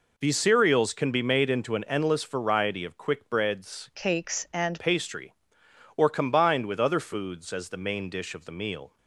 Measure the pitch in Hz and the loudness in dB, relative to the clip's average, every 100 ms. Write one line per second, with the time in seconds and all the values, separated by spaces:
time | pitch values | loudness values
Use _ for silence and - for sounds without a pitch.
0 | _ _ 143 139 208 226 196 131 110 - | _ _ -2 2 4 6 6 4 2 0
1 | 139 123 120 135 135 127 117 110 104 143 | -2 0 2 2 2 0 0 -4 -2 -2
2 | 156 151 - 131 110 107 104 95 87 - | 0 0 -2 -2 2 2 2 -2 -8 -6
3 | - 143 _ 117 104 101 92 - - - | -4 -4 _ 0 0 -2 -8 -16 -16 -6
4 | 196 170 - - - 175 170 170 170 175 | -2 -2 -2 -8 -6 -4 -4 -2 0 0
5 | - 80 64 _ _ _ _ - - - | -2 -12 -14 _ _ _ _ -20 -12 2
6 | 151 - 139 147 170 147 107 101 127 165 | 2 4 2 4 4 2 0 0 0 0
7 | - 107 95 85 82 95 90 92 98 101 | -2 -6 -6 -8 -8 -8 -8 -6 -4 -4
8 | 95 92 90 90 80 85 107 85 67 _ | -4 -8 -8 -12 -12 -8 -6 -6 -12 _